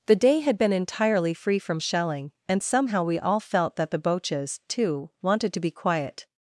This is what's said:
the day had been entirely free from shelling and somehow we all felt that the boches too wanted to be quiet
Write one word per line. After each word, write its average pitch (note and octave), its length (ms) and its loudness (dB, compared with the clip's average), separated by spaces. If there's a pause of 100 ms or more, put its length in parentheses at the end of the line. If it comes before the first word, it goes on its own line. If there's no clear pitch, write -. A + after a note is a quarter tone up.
the G#3+ 80 8
day C4 240 4
had C#4+ 180 0
been G#3 160 2
entirely F#3 600 0
free G3+ 260 -2
from E3 200 -4
shelling D#3 520 -4 (160)
and F#3+ 160 0
somehow A#3+ 400 0
we E3+ 160 0
all G3+ 200 0
felt F3+ 360 0
that D#3+ 160 -2
the E3 80 -2
boches D#3+ 680 -2
too D#3 440 -2 (100)
wanted G#3 320 0
to F3+ 60 -4
be E3+ 120 -2
quiet D#3+ 540 -4 (200)